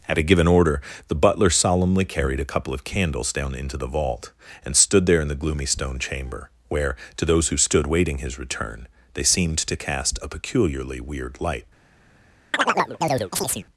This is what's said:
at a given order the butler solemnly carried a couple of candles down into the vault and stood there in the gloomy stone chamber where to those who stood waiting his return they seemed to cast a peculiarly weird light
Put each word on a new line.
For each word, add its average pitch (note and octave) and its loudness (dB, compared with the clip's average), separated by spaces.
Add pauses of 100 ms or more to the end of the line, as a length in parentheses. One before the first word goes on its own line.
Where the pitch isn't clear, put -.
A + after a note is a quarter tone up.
at D2+ 0
a D#2+ 2
given E2+ 6
order E2+ 6 (260)
the E2+ -2
butler G2 4
solemnly F#2 2
carried C2+ -4
a C#2 -4
couple C2+ -6
of C2 -8
candles D2+ -4
down C#2 -4
into C#2 -8
the C2 -6
vault C2 -6 (340)
and - -6
stood F#2+ 6
there E2+ 6
in D2 -4
the D2 -4
gloomy D2 -4
stone C2 -4
chamber C2 -10 (200)
where C#2+ -2 (220)
to - -2
those E2 4
who D2+ 0
stood D2 4
waiting D#2+ 0
his C2+ -8
return A#1 -8 (260)
they D2 -6
seemed D#2+ 2
to - -4
cast - -4
a C#2+ -10
peculiarly C2 -2
weird B1+ -10
light D2+ -4 (2000)